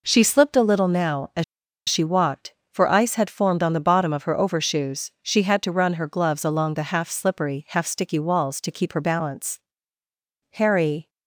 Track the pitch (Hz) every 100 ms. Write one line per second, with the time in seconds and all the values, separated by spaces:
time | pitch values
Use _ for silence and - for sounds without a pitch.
0 | - 240 220 - 294 262 220 202 185 175
1 | 165 143 139 - 165 _ _ _ - -
2 | 160 185 160 139 - _ _ - 180 190
3 | 240 - 202 - 196 175 170 165 151 180
4 | 175 147 - 156 190 165 - 156 139 139
5 | - _ - 220 190 202 202 180 180 165
6 | 156 180 170 147 160 156 156 151 151 175
7 | 170 - 190 - 147 139 - 175 - -
8 | 185 156 156 180 139 - - - 175 165
9 | 160 165 156 139 - - _ _ _ _
10 | _ _ _ _ _ - 214 190 156 151
11 | - _